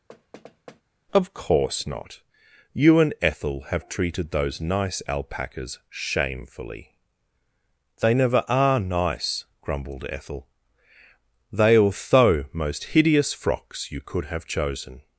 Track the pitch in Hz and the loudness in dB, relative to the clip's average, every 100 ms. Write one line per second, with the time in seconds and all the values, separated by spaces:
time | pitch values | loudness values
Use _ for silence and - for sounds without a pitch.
0 | _ - _ - - _ - _ _ _ | _ -20 _ -20 -20 _ -20 _ _ _
1 | _ - 185 - - 78 65 - - 64 | _ 0 0 -10 0 2 2 -4 -8 -8
2 | - - _ _ _ _ _ - 151 160 | -10 -20 _ _ _ _ _ 4 6 6
3 | 156 - 82 - 76 69 - 85 - - | 4 0 -2 -2 -6 -6 -4 -6 -6 -4
4 | 90 87 78 78 71 67 82 98 98 - | -4 -4 -4 -2 -2 -4 -4 -2 -2 -6
5 | - 71 67 - 64 - 64 - _ - | -6 -6 -6 -10 -10 -10 -12 -14 _ -12
6 | - 85 69 64 - - 57 53 - _ | -6 -4 -4 -6 -14 -14 -12 -12 -16 _
7 | _ _ _ _ _ _ _ _ _ _ | _ _ _ _ _ _ _ _ _ _
8 | 113 123 127 120 - 127 139 135 90 87 | 2 2 4 2 2 2 2 2 0 0
9 | 87 64 - - - _ - 71 69 67 | 0 -2 -6 -8 -12 _ -6 -6 -6 -10
10 | 69 71 - 71 - _ _ _ _ _ | -8 -10 -8 -10 -12 _ _ _ _ _
11 | - _ _ _ _ 104 107 113 101 - | -20 _ _ _ _ 2 6 6 6 0
12 | - 131 117 78 71 82 76 73 - 156 | 4 6 6 2 -2 -4 -4 -6 0 2
13 | 156 151 143 - - 65 _ - - 71 | 4 4 0 -4 -2 -2 _ -14 -10 -10
14 | - 90 80 82 - - 73 67 - 64 | -6 -6 -4 -8 -6 -4 -4 -4 -10 -16
15 | _ | _